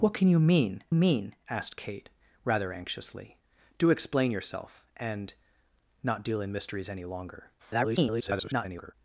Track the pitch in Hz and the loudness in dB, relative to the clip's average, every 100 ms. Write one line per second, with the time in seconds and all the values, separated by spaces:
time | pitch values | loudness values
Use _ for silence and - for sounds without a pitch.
0 | 214 - 185 170 160 175 107 95 _ 165 | 0 4 6 6 6 6 4 -2 _ 2
1 | 185 127 98 - - 113 - - - 101 | 4 2 -2 -14 -6 -6 -6 -10 -10 -12
2 | - _ _ _ 127 107 95 90 90 - | -14 _ _ _ -2 0 0 -6 -10 -8
3 | 101 98 107 _ _ _ _ _ 165 156 | -10 -12 -16 _ _ _ _ _ 4 4
4 | - 139 127 101 - 95 - - _ - | 0 0 2 0 -6 -10 -12 -20 _ -10
5 | 117 104 101 - _ _ _ _ _ _ | -8 -6 -10 -14 _ _ _ _ _ _
6 | 127 104 110 110 98 101 - 101 92 95 | -4 -2 -2 -2 -2 -4 -4 -6 -6 -8
7 | 87 90 92 - - _ - 113 123 120 | -8 -8 -10 -14 -20 _ -6 -2 0 2
8 | 131 113 107 98 - 127 95 87 - _ | 2 0 -2 -4 0 -4 -4 -10 -14 _